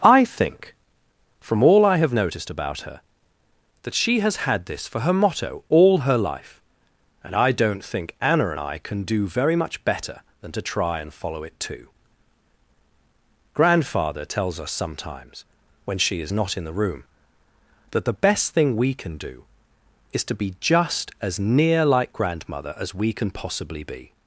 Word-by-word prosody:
I 255 +1 +10
think, 230 - -4 0.7
from - - -1
all 210 +1 +9
I 190 -2 +5
have 160 -4 +3
noticed 115 -4 -2
about - - -6
her, - - -14 0.8
that - - -8
she 235 -1 +3
has 210 -7 0
had 100 -9 0
this - - -8
for 115 - -6
her 175 +8 +2
motto 195 -1 0
all 185 +4 +8
her 135 -2 +2
life 105 -3 -5 0.6
and - - -11
I 130 - +5
don't 105 -6 0
think 85 - -7
Anna - - +3
and 75 - -6
I 75 -2 -6
can 100 -1 -6
do 105 0 -1
very 140 - +1
much 165 - -3
better - - -3 0.2
than - - -14
to - - -5
try 85 -2 -2
and 75 -1 -12
follow 80 0 -8
it 80 - -14
too. - - -8 1.7
Grandfather 165 - +2
tells 90 -5 -4
us - - -7
sometimes, 65 -5 -8 0.4
when 95 -1 -5
she 90 -2 +2
is 80 +5 -7
not 100 -2 -2
in 85 - -7
the 80 - -9
room, 100 -2 -3 0.9
that - - -1
the - - 0
best 200 +1 +2
thing 145 -7 +3
we 130 +4 +1
can 85 - -10
do 65 -4 -12 0.7
is - - -2
to - - -3
be 95 -3 -5
just 170 0 +2
as 100 -1 -3
near 155 +10 +4
like 125 -3 +2
Grandmother 90 -7 -5
as 95 0 -6
we 110 +3 -1
can 105 -1 -3
possibly 75 -4 -7
be. 65 -3 -14
105 Hz, 175 wpm, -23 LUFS, -, 1.7 s, I